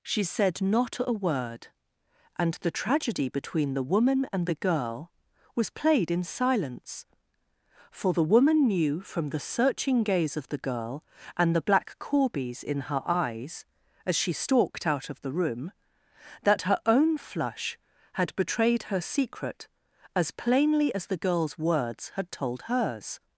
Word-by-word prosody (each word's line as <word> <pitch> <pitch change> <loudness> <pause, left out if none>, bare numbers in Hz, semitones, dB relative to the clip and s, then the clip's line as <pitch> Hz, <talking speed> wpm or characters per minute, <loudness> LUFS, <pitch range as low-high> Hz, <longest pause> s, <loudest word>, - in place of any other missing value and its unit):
She 210 - 0
said 190 0 0
not 225 +6 +1
a 250 -1 0
word, 135 - -3 0.7
and 170 -1 0
the 170 - -2
tragedy 235 - 0
between 140 +1 -2
the 135 - 0
woman 250 - +3
and 180 -3 -1
the 170 -3 -1
girl 150 -5 -2 0.4
was 230 -2 0
played 300 - +2
in 175 +1 0
silence, 205 - -2 0.9
for 185 - 0
the 170 -2 +2
woman 270 - +6
knew 165 -6 +1
from 170 -5 -4
the 150 +1 -3
searching 255 - +1
gaze 180 -8 +1
of 150 -3 -5
the 145 - -4
girl 125 +2 -5 0.3
and 170 -1 +3
the 165 - +3
black 195 +1 +2
corbies 150 - -1
in 145 -1 -2
her 135 -1 -3
eyes, 145 -5 -2 0.4
as - - +1
she - - +2
stalked 250 -9 +1
out 145 -3 0
of - - -10
the 135 -1 -5
room, 160 -2 -2 0.7
that 205 0 +4
her 200 +2 +2
own 300 +8 +5
flush - - -5 0.4
had - - -1
betrayed 235 0 +2
her 190 -3 -2
secret 265 +7 -4 0.5
as - - +1
plainly 290 +2 +2
as 195 - -4
the 190 - -2
girl's 170 -4 -1
words 155 -8 -1
had 195 -2 -4
told 125 -2 -5
hers. 230 - -2
175 Hz, 155 wpm, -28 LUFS, 145-235 Hz, 0.9 s, woman